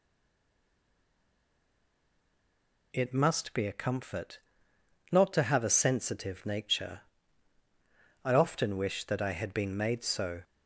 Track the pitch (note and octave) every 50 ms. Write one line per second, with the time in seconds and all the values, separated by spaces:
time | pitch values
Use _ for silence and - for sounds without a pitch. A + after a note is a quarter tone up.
0 | _ _ _ _ _ _ _ _ _ _ _ _ _ _ _ _ _ _ _ _
1 | _ _ _ _ _ _ _ _ _ _ _ _ _ _ _ _ _ _ _ _
2 | _ _ _ _ _ _ _ _ _ _ _ _ _ _ _ _ _ _ - C3
3 | B2 B2 B2+ C3 C#3+ D#3+ D#3+ - - - _ B2+ G#2+ G2+ - - - B2+ B2+ C3
4 | - - - F2+ - _ - - _ _ _ _ _ _ _ _ _ _ _ _
5 | _ - - F#3 G3 F#3+ - E3 C3 G#2+ D3 B2+ A2+ A#2+ - - - C3+ C3 A2+
6 | - - A#2 - - G2+ F#2 - - G#2+ G#2 G#2+ - - - - F#2+ F#2 F2 G2
7 | - _ _ _ _ _ _ _ _ _ _ _ _ _ _ _ _ _ _ _
8 | _ _ _ _ _ C3+ A#2+ - E3 - - - B2+ G#2 G2 F#2+ F#2+ F#2+ - -
9 | - - G#2 G2 G#2 G2 F2+ E2+ A2 G2 - A2 G2+ G2 F#2+ G2+ G#2+ A2+ A#2+ A#2+
10 | - - - - G2+ F2 E2+ E2+ E2+ _ _ _ _